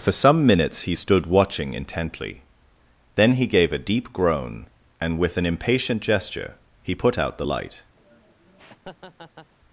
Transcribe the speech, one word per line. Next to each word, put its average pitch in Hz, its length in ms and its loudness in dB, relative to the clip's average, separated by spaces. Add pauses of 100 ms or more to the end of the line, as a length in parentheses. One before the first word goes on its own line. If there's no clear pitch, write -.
For 98 100 2
some 143 360 4
minutes 85 340 2
he 90 140 -2
stood 85 340 2
watching 85 480 0
intently. 69 680 -8 (720)
Then 113 180 6
he 127 140 0
gave 87 240 4
a 73 60 -4
deep 110 340 -2
groan 65 560 -2 (320)
and 82 180 -2
with 85 180 0
an 87 100 0
impatient 113 560 -2
gesture - 520 -4 (260)
he 92 140 -4
put 120 260 0
out 69 200 -4
the 71 80 -4
light. 62 400 -6 (1900)